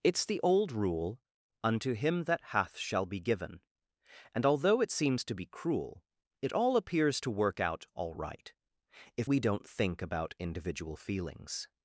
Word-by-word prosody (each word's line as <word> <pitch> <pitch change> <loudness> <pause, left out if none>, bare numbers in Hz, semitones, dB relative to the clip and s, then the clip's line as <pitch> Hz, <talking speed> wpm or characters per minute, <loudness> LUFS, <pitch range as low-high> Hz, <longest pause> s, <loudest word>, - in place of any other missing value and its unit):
It's 175 - +5
the 210 - -1
old 190 +3 +5
rule, 95 - -2 0.4
'Unto 115 +3 +2
him 160 +9 +1
that 170 +1 +1
hath - - +1
shall 95 - 0
be 100 +1 -6
given' 90 -2 -2 0.7
and, 120 +4 +3
although 180 - +5
it - - +3
seems 130 -5 +2
to - - -4
be 90 -2 -7
cruel, - - -4 0.4
it 135 - -1
all 245 +4 +4
appears 155 - +3
to 130 - -2
work 100 -2 +1
out - - -1
all 80 -2 -6
right, - - -9 0.6
if 120 +3 -2
we 140 +1 +3
don't 105 -5 0
think 95 -6 -1
about 80 -2 -4
individual 85 -2 -6
feelings." 95 -4 -6
115 Hz, 165 wpm, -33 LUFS, 90-150 Hz, 0.7 s, It's